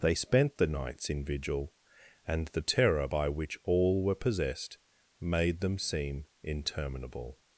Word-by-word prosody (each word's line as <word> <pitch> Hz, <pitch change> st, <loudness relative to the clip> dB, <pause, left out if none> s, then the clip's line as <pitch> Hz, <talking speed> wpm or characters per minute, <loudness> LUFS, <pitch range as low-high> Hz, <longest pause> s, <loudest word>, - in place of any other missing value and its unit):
They 80 Hz, +1 st, +4 dB
spent 140 Hz, -, +4 dB
the -, -, +4 dB
nights 70 Hz, -5 st, -4 dB
in 75 Hz, -1 st, -3 dB
vigil 70 Hz, 0 st, -4 dB, 0.5 s
and 80 Hz, 0 st, -1 dB
the -, -, -3 dB
terror 70 Hz, -2 st, +4 dB
by 75 Hz, +1 st, 0 dB
which 75 Hz, +1 st, -4 dB
all 90 Hz, +2 st, +4 dB
were 100 Hz, 0 st, +2 dB
possessed 110 Hz, -3 st, -2 dB, 0.4 s
made 85 Hz, +1 st, +1 dB
them 95 Hz, 0 st, -1 dB
seem 70 Hz, -3 st, -2 dB, 0.2 s
interminable. 65 Hz, -5 st, -6 dB
75 Hz, 145 wpm, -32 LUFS, 70-90 Hz, 0.5 s, They